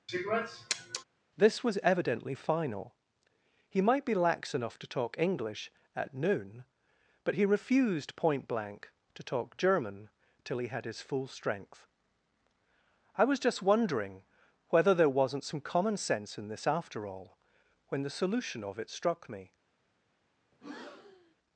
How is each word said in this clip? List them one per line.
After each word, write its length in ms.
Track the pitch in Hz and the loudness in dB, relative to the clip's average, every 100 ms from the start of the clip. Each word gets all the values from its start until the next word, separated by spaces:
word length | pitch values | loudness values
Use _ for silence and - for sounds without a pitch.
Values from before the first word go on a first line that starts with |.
| - 180 190 226 - - - - - - - _ _ - | -6 -6 0 -2 -2 -12 -6 -6 -6 -14 -14 _ _ 4
This 280 | 208 - | 4 4
was 160 | 240 190 | -2 2
evidently 520 | 175 185 147 113 131 | 4 4 2 -2 -4
final. 600 | 135 - 160 151 101 92 _ _ _ _ _ _ _ _ | -6 0 0 0 -4 -10 _ _ _ _ _ _ _ _
He 140 | 190 | 2
might 240 | 196 277 262 | 4 2 2
be 80 | |
lax 400 | 202 170 147 - | 2 2 2 -2
enough 240 | 135 113 - | -2 -4 -6
to 80 | - | -6
talk 280 | 147 120 - | -4 -4 0
English 540 | 175 165 107 104 - _ _ - | 0 0 -4 -6 -12 _ _ -6
at 180 | 113 | -6
noon, 500 | 135 165 170 98 113 - _ _ _ _ _ | -2 0 0 -4 -16 -20 _ _ _ _ _
but 120 | - | -2
he 120 | 160 202 | 2 2
refused 680 | 202 - 254 247 165 - - | 2 4 4 4 0 -4 0
point 300 | 165 139 - | 2 2 -2
blank 440 | 117 104 104 - _ _ | -4 -4 -10 -18 _ _
to 80 | - | -16
talk 340 | - 131 117 - | -6 -4 -4 0
German 540 | 185 190 110 98 107 _ _ _ | 2 2 0 -8 -18 _ _ _
till 140 | - 127 | -8 -6
he 100 | 120 | -4
had 160 | 123 | -6
his 160 | 113 107 | -8 -10
full 280 | - 135 131 | -6 -4 -4
strength. 580 | - 135 101 92 - - _ _ _ _ _ _ _ _ _ _ _ _ - | -6 -4 -4 -8 -20 -20 _ _ _ _ _ _ _ _ _ _ _ _ 2
I 80 | |
was 160 | 240 277 | 2 4
just 220 | 254 - | 0 0
wondering 600 | 185 220 220 131 98 95 _ _ _ _ _ | 2 4 4 0 -4 -10 _ _ _ _ _
whether 240 | 170 175 | 6 6
there 140 | 175 156 | 6 6
wasn't 360 | 131 135 139 | 6 2 0
some 160 | - 151 | -6 -8
common 360 | - 175 208 202 | 0 0 0 -2
sense 420 | - 113 104 - | -2 -2 -2 -10
in 100 | 104 | -10
this 180 | 107 151 | -2 0
after 400 | 160 160 120 104 | 0 -2 -8 -8
all, 300 | 95 92 _ _ _ _ _ _ | -10 -16 _ _ _ _ _ _
when 140 | 139 | -4
the 80 | 143 | -4
solution 540 | - 185 240 - 113 | -2 0 0 -4 -8
of 140 | 101 98 | -8 -8
it 120 | 110 | -10
struck 380 | - 175 170 - | -4 -4 -4 -10
me. 220 | 101 92 _ _ _ _ _ _ _ _ _ _ _ 571 - - - 415 370 339 330 _ | -14 -14 _ _ _ _ _ _ _ _ _ _ _ -18 -14 -16 -18 -20 -20 _ _ _